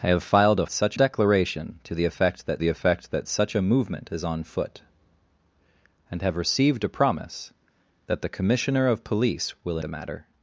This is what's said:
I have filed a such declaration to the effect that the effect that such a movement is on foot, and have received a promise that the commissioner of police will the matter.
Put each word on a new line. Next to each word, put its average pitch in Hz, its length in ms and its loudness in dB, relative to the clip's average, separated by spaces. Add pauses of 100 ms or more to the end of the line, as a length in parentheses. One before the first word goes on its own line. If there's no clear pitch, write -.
I 95 40 0
have 90 160 4
filed 104 360 4
a 85 100 0
such - 280 -2
declaration 101 920 0
to 85 100 -8
the 85 100 0
effect 87 400 0
that 80 180 -4
the 82 100 0
effect 87 420 0
that - 180 -4
such - 280 -2
a 101 80 2
movement 110 480 -2
is 82 120 -6
on 82 200 -4
foot, - 380 -6 (1300)
and 87 100 -6
have 92 160 0
received 131 460 0
a 98 60 -2
promise - 640 -2 (540)
that 87 160 -2
the 82 80 -4
commissioner 127 580 0
of 117 160 0
police 107 600 -2
will 82 180 -2
the 80 60 -6
matter. 80 380 -10 (160)